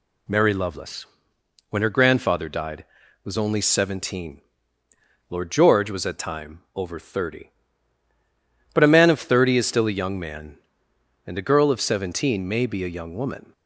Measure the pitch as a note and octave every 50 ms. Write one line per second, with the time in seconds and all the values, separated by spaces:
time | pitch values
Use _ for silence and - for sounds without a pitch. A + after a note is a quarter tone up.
0 | _ _ _ _ _ - G2 G#2+ G#2+ G#2+ G2+ F#2+ F#2 F2 E2 D2 - - - -
1 | - _ _ _ _ _ _ _ _ _ _ _ _ _ - G#2 G#2+ A2 G#2 C3
2 | B2+ C3 C3 B2 - - F2 D#2+ E2 D#2 - E2 D#2 D#2+ D2+ C#2 - _ _ _
3 | _ _ _ _ _ G#2 F#2 A2 G#2+ G#2+ G#2+ G#2+ G2 - - - G2 F#2+ G2 F#2+
4 | - - - F#2 E2+ D#2+ C#2+ C#2+ _ _ _ _ _ _ _ _ _ _ _ _
5 | _ _ _ _ _ _ F2 F2+ F2+ E2+ - C#3+ E3 F3 B2 G#2 G2+ G#2+ G2 F#2
6 | - F#2+ F2 - - F#2+ D#2+ D#2 D2+ D2+ D#2 E2 _ _ _ G2 F#2 E2+ F2 D#2
7 | - - - G2+ F2+ D#2+ - - - _ _ _ _ _ _ _ _ _ _ _
8 | _ _ _ _ _ _ _ _ _ _ _ _ _ _ _ D3+ D3+ D3 D#3 E3
9 | E3 E3+ D#3 - - - B2+ B2 B2+ B2+ B2+ B2 A2 - - A#2+ A2 A2 G2+ F#2+
10 | F#2 F#2+ G2 F#2+ E2+ D#2 D2+ D2+ D2+ D2+ D2 _ _ _ _ _ _ _ _ _
11 | _ _ _ _ _ - F2+ G2 F#2 - C#3+ D3 D3 D3 C3 A2 - - A#2 G2+
12 | G2 F2+ E2+ - - C#3 A#2 F#2+ F#2 F#2 G#2 A#2 B2 A#2 G#2+ F#2+ F2+ F2+ E2+ F2
13 | E2 E2 E2 G2+ C#3 B2+ - - - - _ _ _